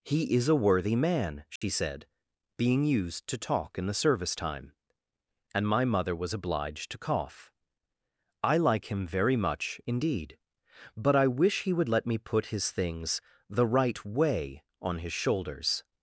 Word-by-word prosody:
'He 150 +2 0
is 125 +4 +3
a 160 - +7
worthy 105 -4 +3
man,' 110 - 0
she - - -5
said, - - -2 0.5
being 125 +4 +3
used 110 - 0
to - - -3
talk - - -3
in 90 0 -3
the 105 - -2
service 110 - +2
time, 75 -3 -6 0.8
and 100 +1 +1
my 110 +5 +3
mother 90 -7 +1
was 90 +4 -4
obliged 75 -7 -4
to - - -7
cough: - - -4 0.9
'I 155 - +4
like 120 -9 +2
him 100 -2 -2
very 95 +9 +2
much 105 -5 -2
indeed: 120 - -2 0.6
but 140 +6 +3
I 135 -1 +6
wish 160 +11 +3
he 185 - 0
would 170 -5 +1
let 115 +1 +2
me 115 -1 +1
put 110 0 -1
his 105 -4 -1
things 80 -3 -2 0.3
the 120 0 +3
right 125 0 +2
way 105 - -1 0.2
on 90 -2 -3
his 85 -1 -7
shoulders.' - - 0
110 Hz, 165 wpm, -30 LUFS, 90-130 Hz, 0.9 s, a